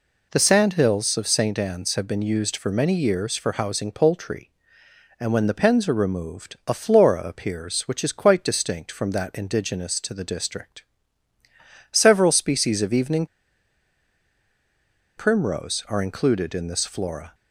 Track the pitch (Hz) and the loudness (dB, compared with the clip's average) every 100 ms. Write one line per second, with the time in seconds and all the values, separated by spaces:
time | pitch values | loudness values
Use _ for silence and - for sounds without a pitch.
0 | _ _ _ 139 - 196 208 180 123 101 | _ _ _ 0 4 6 4 4 2 2
1 | 113 - 107 - 110 104 98 90 92 - | -2 -4 0 0 0 0 -4 -4 -4 -4
2 | 98 104 104 110 104 - 101 101 151 185 | -4 -2 0 0 -2 -4 -2 0 0 0
3 | 127 90 107 - - - 104 101 104 - | 0 0 -4 -4 -4 -2 -4 -4 -8 2
4 | 156 175 - - - _ _ _ _ _ | 2 2 -8 -12 -12 _ _ _ _ _
5 | _ _ 117 113 107 104 208 240 196 113 | _ _ 0 2 0 2 2 2 0 0
6 | 98 92 82 85 - - - 120 - 220 | 0 -2 -8 -12 -16 -12 -8 -6 4 6
7 | 165 85 87 - - 85 85 - - 127 | 6 4 -4 -8 -6 -6 -6 -8 -6 -6
8 | - - 202 185 - - - 87 78 - | -6 2 4 4 0 -2 -4 -6 -10 -6
9 | 101 98 92 - 98 113 98 92 87 - | -4 -2 -4 -8 -4 -4 -2 -8 -6 -8
10 | - 98 90 87 - - - - _ _ | -8 -10 -8 -8 -8 -10 -14 -20 _ _
11 | _ _ _ _ _ _ _ - _ - | _ _ _ _ _ _ _ -20 _ 4
12 | 214 196 180 - - 139 123 104 101 123 | 6 6 4 2 0 -2 0 0 0 0
13 | 131 160 165 _ _ _ _ _ _ _ | 0 -2 -4 _ _ _ _ _ _ _
14 | _ _ _ _ _ _ _ _ _ _ | _ _ _ _ _ _ _ _ _ _
15 | _ - - 220 123 - - - - 104 | _ -2 0 2 0 -4 -6 -8 -4 -2
16 | 95 - 139 104 82 92 85 85 - - | -2 0 0 2 -2 -6 -6 -6 -6 -6
17 | 90 78 85 _ _ | -6 -8 -14 _ _